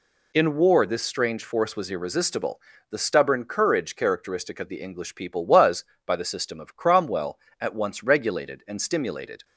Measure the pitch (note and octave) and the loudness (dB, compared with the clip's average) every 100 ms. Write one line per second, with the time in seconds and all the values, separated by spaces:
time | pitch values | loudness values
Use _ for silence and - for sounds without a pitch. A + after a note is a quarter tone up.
0 | _ _ _ D#3 D#3+ D3 F3+ E3+ G2 A2+ | _ _ _ 2 2 4 6 6 4 0
1 | - - A#2+ A2+ - A#2 G#2+ A2 F#2 F#2 | -4 -2 -2 -2 -4 -2 -2 -4 -6 -6
2 | F2+ D3 F3+ G#2+ D2+ - _ - _ G#2+ | -4 -2 -2 -4 -4 -6 _ -20 _ -8
3 | - D3+ C#3 B2+ A#2+ - G#3+ G#2 E2 - | 2 4 4 2 -2 0 2 2 -2 -2
4 | A2 F2+ - F2+ - G2 F2+ E2+ F#2 F2+ | 0 0 -4 -8 -8 -10 -10 -10 -10 -10
5 | E2+ - F#2 F2+ F2 F3 A2 F2 - _ | -12 -10 -6 -6 4 6 6 2 -10 _
6 | - F2 F2+ F#2 - D#2+ D#2 _ E3+ F#3 | -4 -4 -4 -8 -10 -10 -16 _ 2 4
7 | D3+ F2 D2 - _ _ A#2 G#2+ G2+ - | 2 -4 -4 -8 _ _ -6 -4 -4 -4
8 | A2 D3 A2+ E2+ C#2 C2+ - G#2 - E3 | 2 2 2 -4 -8 -14 -10 -8 -4 -2
9 | A#2 C#2+ B1 A1+ - | -2 -6 -10 -16 -20